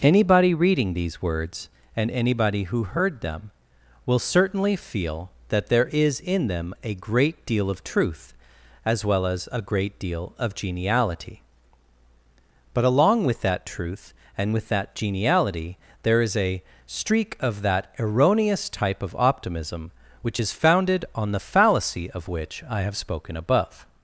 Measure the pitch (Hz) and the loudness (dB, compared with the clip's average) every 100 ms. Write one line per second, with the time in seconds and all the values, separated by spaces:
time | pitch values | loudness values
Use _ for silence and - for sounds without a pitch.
0 | 143 190 185 185 185 160 180 170 98 87 | 8 6 6 6 6 4 2 4 0 0
1 | 85 - 87 80 80 - - _ _ - | -2 -2 -2 -2 -4 -8 -16 _ _ -4
2 | 110 123 120 117 107 101 92 120 101 151 | -2 0 0 2 0 0 -2 -4 -2 -2
3 | 190 131 80 80 104 _ _ _ _ - | -2 -4 -8 -8 -12 _ _ _ _ -10
4 | - 123 - 175 190 190 202 202 - 101 | 0 0 2 2 2 0 -2 -2 -4 -4
5 | 85 78 90 - - 107 - 120 123 151 | -4 -4 -10 -18 -2 -2 2 2 2 2
6 | 151 135 180 190 120 87 85 - 113 95 | 0 0 -4 -2 0 -2 -6 -8 -8 -8
7 | 104 117 147 - - 110 98 92 - 208 | -2 2 2 -2 -2 0 0 -4 -2 0
8 | 117 80 - - - - - - 113 113 | 0 -4 -16 -20 -20 -20 -20 -6 -2 -2
9 | 104 95 92 90 - 123 98 101 101 - | 2 2 2 -2 -4 -8 -2 -2 -2 -4
10 | 90 85 90 - 113 - 95 90 92 120 | -6 -4 -8 -6 -6 -4 -6 -4 0 0
11 | 107 82 - - _ _ _ _ _ _ | 0 -4 -12 -18 _ _ _ _ _ _
12 | _ _ _ _ _ _ _ - 123 131 | _ _ _ _ _ _ _ 0 2 4
13 | 170 233 160 113 98 90 - - 85 95 | 4 4 0 0 -2 -2 -6 -8 -6 -8
14 | - - - - 104 110 - 104 101 - | -14 -20 -14 -4 -2 -2 0 -2 -2 -6
15 | 104 98 110 180 117 85 82 92 - - | -4 -2 0 2 0 -4 -8 -12 -20 -4
16 | 113 113 113 104 95 92 - - - - | 2 2 2 0 -2 -2 -10 -20 -14 -10
17 | - 220 214 - 127 104 101 92 - - | 0 0 0 -2 -4 0 0 0 -2 -6
18 | 110 110 156 214 214 202 - - 101 98 | -2 4 4 4 0 -2 -6 -2 -2 -2
19 | 92 - 127 139 - 82 78 85 82 - | -6 0 0 0 -6 -6 -6 -10 -12 -16
20 | - - 117 - 110 - 156 180 185 185 | -20 -8 -6 -4 -6 2 2 4 2 -2
21 | - - 104 101 - 185 220 147 - 90 | -4 -4 -2 -4 0 4 6 4 0 -6
22 | 85 90 82 85 76 - 151 107 98 98 | -6 -8 -6 -6 -6 -10 -6 -2 -2 -4
23 | - 82 - 82 82 123 87 - - _ | -6 -6 -6 -10 0 0 0 -10 -20 _